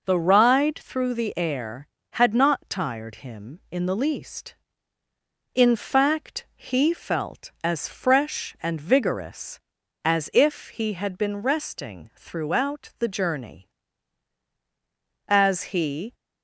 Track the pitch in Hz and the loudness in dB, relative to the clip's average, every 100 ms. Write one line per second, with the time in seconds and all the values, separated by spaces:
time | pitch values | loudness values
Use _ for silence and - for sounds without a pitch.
0 | - 180 165 202 240 262 302 311 - 254 | 0 0 4 6 6 4 2 -4 -8 -4
1 | 254 233 226 - 165 139 113 120 147 _ | -2 -2 -4 -2 -2 -4 -6 -10 -14 _
2 | _ - 240 233 277 294 _ 202 147 113 | _ 2 4 6 4 2 _ -4 -4 -4
3 | 110 - 131 110 107 165 _ 180 180 196 | -8 -10 -12 -12 -12 -14 _ -4 -2 0
4 | 294 247 131 - - _ _ _ _ _ | 0 -2 -8 -16 -16 _ _ _ _ _
5 | _ _ _ _ _ - 240 233 - 269 | _ _ _ _ _ 2 4 2 0 2
6 | 285 311 - - - _ - 254 302 339 | 2 0 -6 -16 -16 _ -4 0 2 0
7 | - 156 104 - - _ 170 165 - - | -2 -2 -2 -10 -20 _ -4 -2 -6 -4
8 | 254 262 294 - - - 165 160 156 269 | 4 4 2 -8 -12 -6 -6 -4 2 2
9 | 214 107 85 - - - _ _ _ _ | 2 -4 -8 -12 -16 -18 _ _ _ _
10 | 160 165 147 233 294 - - - 220 175 | 0 0 2 4 4 2 -16 -6 -4 -2
11 | 202 185 208 202 226 302 - - 123 92 | -6 -2 -4 -2 -2 -2 -4 -10 -12 -12
12 | - _ - 170 151 190 285 294 - _ | -16 _ -10 -6 -2 0 -2 -6 -14 _
13 | 233 190 180 151 110 78 _ _ _ _ | -4 -2 -2 -2 -8 -16 _ _ _ _
14 | _ _ _ _ _ _ _ _ _ _ | _ _ _ _ _ _ _ _ _ _
15 | _ _ - 202 196 180 - 180 156 143 | _ _ 2 4 4 2 -2 -2 -2 -4
16 | 220 _ _ _ | -8 _ _ _